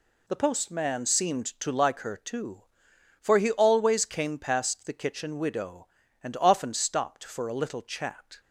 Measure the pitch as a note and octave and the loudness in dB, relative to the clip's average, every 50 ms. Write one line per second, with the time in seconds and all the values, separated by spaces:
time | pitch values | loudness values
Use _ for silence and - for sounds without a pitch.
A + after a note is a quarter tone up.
0 | _ _ _ _ _ _ F#3+ F#3 C#4 D4 B3+ - - - E3+ E3+ D#3 C#3+ C3 B2 | _ _ _ _ _ _ -2 0 0 0 0 -2 -6 -6 -4 -2 -2 0 -2 -2
1 | B2 - - - F#3 F3 C#3+ B2+ A2+ - - _ - D3+ B2+ C3 C#3+ C#3 C3 - | 0 0 0 0 0 0 -2 -2 -4 -6 -10 _ -6 -4 2 2 2 2 2 -2
2 | - A#2 G#2 - _ - - A#3+ G#3 A#2+ F#2+ G2+ _ _ _ _ _ _ _ _ | -8 -8 -8 -8 _ -10 -8 -6 -6 -8 -10 -14 _ _ _ _ _ _ _ _
3 | _ _ _ _ _ - G#3+ G#3 G3 A#3 - - G#3+ A3 A3+ A3+ G#3+ A3 A3 G#3+ | _ _ _ _ _ 4 4 6 6 2 4 6 6 6 6 6 4 2 2 2
4 | - _ - D#3+ D3+ D3+ D3+ C#3+ - - B2+ B2+ B2 - - _ - - C#3 - | 0 _ -2 -4 -4 -4 -4 -6 -2 0 0 0 0 -2 -6 _ -8 -12 -10 -4
5 | - C#3 - - - D3+ D3+ D3 D#3+ D3+ - A2+ G2 F2+ F2 F2 F2 _ _ _ | -4 -4 -4 -4 -10 -8 -6 -4 -4 -2 -2 -4 -6 -6 -10 -18 -20 _ _ _
6 | _ _ _ _ - B2+ B2 B2+ - F3+ G3 - - B2 A2 - - - - D#3 | _ _ _ _ -12 -10 -4 4 6 6 6 6 2 -6 -4 -2 -4 0 0 -2
7 | A#2+ - _ _ - - - - A#2+ A2+ A#2 C3 D3+ D3 - B2 - - - - | -2 -4 _ _ -18 -12 -8 -6 -6 -4 -2 -4 -4 -4 -4 -10 -10 -10 -10 -8
8 | D#3 B2 - - _ _ - - _ _ | -8 -8 -8 -12 _ _ -20 -20 _ _